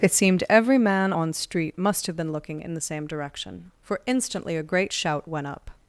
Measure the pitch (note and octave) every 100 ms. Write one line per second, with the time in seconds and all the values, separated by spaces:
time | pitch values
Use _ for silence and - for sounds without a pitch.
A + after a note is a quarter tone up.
0 | F#3+ - G3 F#3 - A3 A3+ C4+ G#3+ G3
1 | F#3+ E3 D#3+ D#3 - F3 D#3 - F3+ F#3+
2 | - E3 D#3+ D3+ - D3+ - E3 - D3+
3 | D3+ D#3 C#3+ - - F#2 F3 _ - G3+
4 | - B3+ - F#3+ - E3 D#3 F#3 G3 -
5 | E3+ D3 - D#3 C#3+ - - -